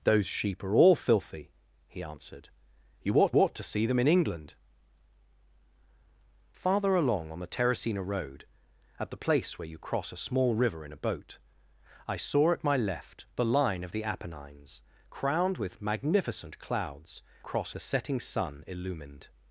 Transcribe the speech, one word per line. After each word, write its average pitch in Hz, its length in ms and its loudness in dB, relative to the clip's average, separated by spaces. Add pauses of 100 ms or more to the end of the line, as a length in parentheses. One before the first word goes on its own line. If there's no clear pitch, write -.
"Those 107 220 4
sheep - 380 -2
are 98 100 -2
all 160 220 8
filthy," 90 560 0 (360)
he 92 140 -10
answered; 76 480 -10 (540)
"you 101 160 0
ought - 200 4
ought - 160 4
to - 80 -8
see 107 240 0
them 123 120 2
in 123 80 4
England." 117 480 2 (2000)
Farther 196 440 2
along 107 360 2
on 80 80 -6
the 90 80 -6
Terracina 117 560 0
road, 90 420 -4 (540)
at 110 100 -4
the - 140 -12
place - 340 0
where 82 120 -8
you 80 100 -10
cross - 340 -4
a - 120 -6
small 127 300 2
river 98 300 0
in 71 80 -12
a 73 100 -12
boat, - 360 -6 (680)
I 101 100 -2
saw 156 360 2
at - 120 -4
my 143 120 2
left 98 480 -4 (100)
the 123 100 0
line 113 380 2
of 90 100 -8
the 107 120 -2
Apennines 73 760 -8 (260)
crowned 170 480 0
with 101 240 -6
magnificent 110 760 -2
clouds, 80 640 -6 (180)
cross - 340 -4
the 117 80 -8
setting 131 400 -2
sun 76 480 -4
illumined. 85 640 -8 (200)